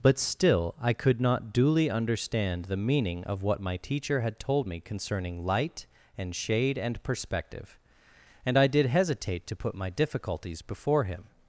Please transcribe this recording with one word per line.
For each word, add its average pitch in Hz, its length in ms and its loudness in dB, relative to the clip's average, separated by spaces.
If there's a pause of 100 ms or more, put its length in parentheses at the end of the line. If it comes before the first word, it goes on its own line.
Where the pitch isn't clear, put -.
But 131 140 8
still 92 640 2
I 120 120 2
could 123 280 2
not 123 320 0
duly 151 360 4
understand 107 760 0
the 95 120 -2
meaning 101 480 0
of 98 180 -4
what 101 180 0
my 92 160 -2
Teacher 139 440 -2
had 113 180 -4
told 135 280 -2
me 85 140 -6
concerning 90 640 -6
"light" 107 420 -2 (320)
and 90 160 -6
"shade" 127 440 0
and 117 260 -4
"perspective"; - 760 -6 (680)
and 127 120 2
I 139 100 6
did 143 180 4
hesitate 127 640 0
to 104 80 -6
put - 200 -4
my 95 140 -4
difficulties 92 720 -2
before 147 420 0
him. 87 220 -6 (220)